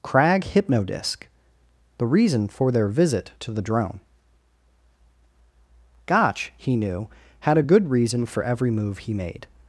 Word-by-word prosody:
Crag 170 +8 +4
hypnodisc 125 - -1 0.8
the 120 - 0
reason 170 - +3
for 130 +6 -1
their 115 -4 +2
visit 165 - 0
to 120 - -9
the 110 0 -4
drone. 110 -1 -3 2.1
Gotch, - - +2
he 130 - -2
knew, 105 -1 -4 0.3
had 150 +1 +3
a - - +4
good 185 +3 +5
reason 120 -1 +1
for 115 - -4
every 120 0 -1
move 105 -3 -4
he 110 - -7
made. 90 -5 -8
120 Hz, 135 wpm, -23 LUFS, 105-145 Hz, 2.1 s, good